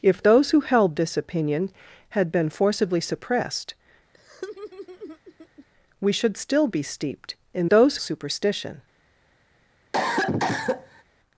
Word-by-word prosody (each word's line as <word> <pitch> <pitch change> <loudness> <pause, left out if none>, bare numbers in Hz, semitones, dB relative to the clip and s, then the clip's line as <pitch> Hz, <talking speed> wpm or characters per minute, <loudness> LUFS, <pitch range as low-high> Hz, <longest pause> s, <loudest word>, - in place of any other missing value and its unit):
If 190 -3 +3
those 245 +7 +7
who 310 - +5
held 220 - +3
this 165 +1 -2
opinion 155 +3 -2 0.4
had 195 -7 -1
been 165 -3 +1
forcibly 200 0 0
suppressed, 240 +10 -4 2.3
we 200 +1 +2
should 210 0 0
still 290 +2 +1
be 160 -8 -3
steeped 140 -1 -8 0.2
in 175 -2 -1
those 245 +7 +7
superstition. 165 +5 -4
195 Hz, 95 wpm, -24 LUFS, 165-225 Hz, 2.3 s, those